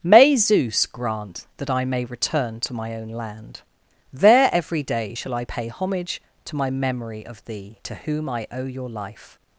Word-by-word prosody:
May 235 Hz, +11 st, +10 dB
Zeus 205 Hz, -, +4 dB
grant 110 Hz, -6 st, -6 dB
that 140 Hz, -, -7 dB
I 130 Hz, -1 st, +1 dB
may 130 Hz, -1 st, -2 dB
return 120 Hz, -1 st, -2 dB
to 125 Hz, -, -2 dB
my 115 Hz, -1 st, -6 dB
own 110 Hz, 0 st, -9 dB
land. 110 Hz, -1 st, -10 dB, 0.5 s
There 225 Hz, -, +8 dB
every 165 Hz, -2 st, 0 dB
day 115 Hz, -5 st, -4 dB
shall 125 Hz, +2 st, -6 dB
I 120 Hz, 0 st, -3 dB
pay 120 Hz, -1 st, -6 dB
homage 185 Hz, +6 st, -4 dB, 0.3 s
to 155 Hz, -, -7 dB
my 135 Hz, -2 st, 0 dB
memory 125 Hz, -5 st, -4 dB
of 115 Hz, -3 st, -15 dB
thee, 105 Hz, -1 st, -11 dB
to -, -, -7 dB
whom 155 Hz, 0 st, -4 dB
I 120 Hz, -4 st, -5 dB
owe 130 Hz, +1 st, -6 dB
your 130 Hz, -1 st, -7 dB
life.' 105 Hz, -1 st, -11 dB
125 Hz, 180 wpm, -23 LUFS, 115-150 Hz, 0.5 s, May